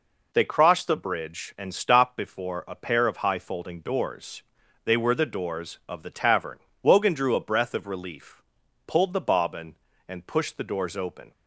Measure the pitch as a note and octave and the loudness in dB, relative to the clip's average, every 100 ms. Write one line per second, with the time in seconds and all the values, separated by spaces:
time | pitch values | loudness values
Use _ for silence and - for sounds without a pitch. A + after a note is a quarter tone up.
0 | _ _ _ A#2 G#2+ - D#3+ F3+ - F2+ | _ _ _ 0 2 6 6 6 0 -4
1 | F#2 F2 D#2+ E2 - - G2 - - B2 | -2 -4 -6 -10 -14 -10 -8 -6 4 6
2 | B2+ - G2+ - F#2 F2 - F2+ - A#2+ | 6 -2 -8 -6 -6 -6 -8 -12 -2 2
3 | A#2+ - G2+ F#2+ - F#2 F2 F2 - C3 | 2 0 -2 -2 -4 -8 -8 -10 -4 -2
4 | F2 G#1+ - - _ _ _ _ A2+ A#2 | -2 -6 -16 -16 _ _ _ _ 0 2
5 | A#2+ B2 D3+ G2 F2 E2 E2+ - - E2+ | 2 0 0 -2 -4 -6 -8 -14 -12 -12
6 | F2 - A#2+ G#2+ D2+ - _ _ C3+ G3 | -12 -2 2 2 0 -14 _ _ 4 6
7 | G3+ C#3+ C3+ G#2+ - G#2+ A#2+ A2 G2+ F#2+ | 4 0 0 0 0 0 0 -4 -6 -8
8 | F2+ C#2+ - - _ _ _ _ - D#3+ | -8 -14 -20 -20 _ _ _ _ -2 0
9 | F#3 F#3 C3+ F#2 E2+ E2+ E2 D#2+ _ _ | 0 -2 2 2 2 -4 -12 -18 _ _
10 | - F#2 - D#3 D#3 - G#2+ G2 F2+ G2 | -12 -12 -2 -2 -2 -10 -6 -4 -4 -4
11 | F#2 - A1+ _ | -8 -8 -20 _